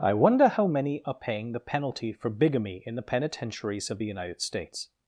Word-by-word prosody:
I 100 - +4
wonder 255 - +8
how 215 -3 +3
many 145 -4 0
are 135 - -3
paying 110 -1 -5
the 120 - -4
penalty 125 -3 -3
for 110 +3 -5
bigamy 105 -7 +1
in 115 - -7
the 125 - -5
penitentiaries 115 -7 -3
of 110 - -5
the 110 - -4
United 90 -5 -7
States? - - -5
120 Hz, 200 wpm, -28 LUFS, 105-145 Hz, -, wonder